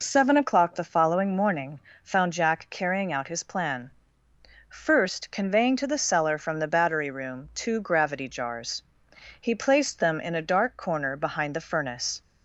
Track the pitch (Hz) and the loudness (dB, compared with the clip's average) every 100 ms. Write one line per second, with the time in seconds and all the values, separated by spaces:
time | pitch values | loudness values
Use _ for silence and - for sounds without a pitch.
0 | - 277 262 285 269 190 170 - 170 170 | 2 2 6 4 6 4 4 0 -2 2
1 | 160 180 196 190 208 160 135 151 _ - | 4 4 0 2 0 0 -6 -12 _ -20
2 | - 190 180 165 160 160 - - 180 190 | -2 0 2 2 2 2 -6 -4 -2 0
3 | 196 139 135 170 - 190 160 127 123 _ | -2 -4 -4 -8 -6 -4 -2 -4 -8 _
4 | _ _ _ _ - - _ - - 302 | _ _ _ _ -20 -20 _ -10 2 2
5 | 185 - - - 196 208 247 262 269 196 | 2 -4 -10 -6 0 2 2 0 -2 -2
6 | - 175 156 151 - 156 151 165 170 156 | 0 2 2 -2 -4 -4 0 2 2 0
7 | 147 135 131 127 143 - - 226 202 165 | -4 -6 -8 -10 -12 -8 -4 -4 0 2
8 | 151 139 131 - 120 117 - - _ _ | 2 -2 -8 -6 -6 -6 -8 -12 _ _
9 | _ - - - - 220 - 277 269 - | _ -20 -20 -8 -4 -2 4 4 2 0
10 | 165 156 175 165 160 185 240 - - 156 | 0 0 -4 -6 0 2 2 -4 -4 -2
11 | 139 143 151 - 147 151 - 165 135 123 | -2 -4 -4 -2 -4 -4 -4 -4 -4 -6
12 | - - _ _ | -8 -8 _ _